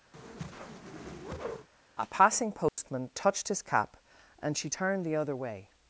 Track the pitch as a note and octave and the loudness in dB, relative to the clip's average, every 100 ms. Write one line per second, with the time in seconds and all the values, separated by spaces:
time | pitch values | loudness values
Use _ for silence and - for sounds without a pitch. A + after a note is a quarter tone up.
0 | - - - - - - - - - - | -20 -20 -16 -12 -12 -12 -14 -14 -16 -14
1 | - - - - - - - - - - | -12 -12 -10 -6 -6 -8 -12 -20 -12 -6
2 | A2 - G3 G#3+ A3 - D#3 - - C3 | -4 8 8 8 0 2 0 0 -6 -4
3 | B2+ - G3 - - G3 - B2 - - | -4 2 2 2 -2 -4 2 2 2 -6
4 | - - - - D3+ D3 D#3 - F#3+ G3 | -20 -20 -20 -6 -2 -2 -4 -2 0 0
5 | E3 D#3 D3+ C3 B2+ G2+ G2 _ | 0 0 0 -2 -4 -8 -14 _